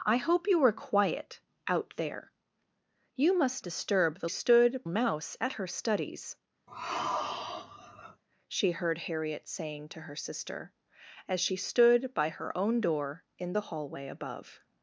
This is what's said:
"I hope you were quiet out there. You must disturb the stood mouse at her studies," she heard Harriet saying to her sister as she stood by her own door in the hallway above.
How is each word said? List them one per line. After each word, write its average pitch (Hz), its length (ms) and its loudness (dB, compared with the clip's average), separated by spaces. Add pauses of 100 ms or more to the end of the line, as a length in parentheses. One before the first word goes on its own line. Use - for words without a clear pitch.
"I 226 120 4
hope 330 300 2
you 381 100 4
were 269 140 6
quiet - 680 0 (260)
out - 280 0
there. - 360 -6 (800)
You 339 240 4
must 269 260 0
disturb 170 560 0
the 165 100 -2
stood 240 580 4
mouse 175 540 0
at - 140 -2
her 190 120 -4
studies," - 680 -4 (2000)
she - 240 0
heard 165 280 -2
Harriet 156 500 -6
saying 151 400 -8
to 160 140 -12
her 156 120 -10
sister - 580 -10 (540)
as 185 140 0
she - 160 0
stood 240 580 4
by 156 140 2
her - 280 -6
own 220 220 2
door 156 460 0 (140)
in 180 160 -4
the 208 180 -2
hallway 143 360 -6
above. 143 520 -8 (220)